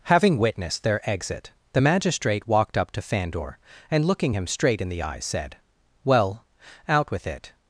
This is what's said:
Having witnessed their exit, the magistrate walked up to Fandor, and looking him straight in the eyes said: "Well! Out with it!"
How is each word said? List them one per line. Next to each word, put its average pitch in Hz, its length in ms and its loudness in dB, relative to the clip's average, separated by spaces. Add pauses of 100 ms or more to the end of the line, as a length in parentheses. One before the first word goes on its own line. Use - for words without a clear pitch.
Having 175 340 6
witnessed 101 420 -2
their 107 260 0
exit, - 440 -6 (220)
the 131 80 4
magistrate 143 680 0
walked 110 300 2
up 92 140 0
to 101 100 -6
Fandor, 85 580 -4 (320)
and 156 140 2
looking 165 300 0
him 95 140 -2
straight 113 340 -2
in 92 80 -4
the 85 120 -6
eyes 73 240 -8
said: 73 320 -8 (480)
"Well! 113 400 2 (420)
Out 151 240 0
with - 160 -6
it!" - 280 -10 (160)